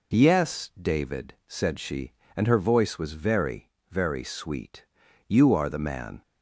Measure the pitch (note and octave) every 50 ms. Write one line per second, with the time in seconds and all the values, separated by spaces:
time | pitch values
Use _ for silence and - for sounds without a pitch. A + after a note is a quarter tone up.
0 | _ _ - G#2+ C3+ D#3 F3+ F#3 E3 - - - - - _ F#2+ F2 F2+ D#2+ D#2
1 | C#2 C2 C#2 C2 C2+ C2+ - _ _ _ - - - F2+ - - - - D2+ C2+
2 | C2 - _ _ _ _ _ - G#2+ A2+ A#2+ G#2+ E2+ G#2+ A#2+ A#2 G#2+ - - -
3 | E2 D2 D2+ D#2 D#2 - A2+ G2+ D#2+ C2 A#1 - _ _ _ _ _ _ - F#2
4 | F2+ D#2+ C#2+ B1+ B1+ - - - - E2 D2 B1+ G#1 _ - - _ _ _ _
5 | _ _ _ _ _ _ G2 A#2+ D3 C3+ G#2+ D#2+ D2 C#2+ D2+ D2+ D2+ D2 C#2 B1+
6 | A#1+ G#1 G1+ - _ _ _ _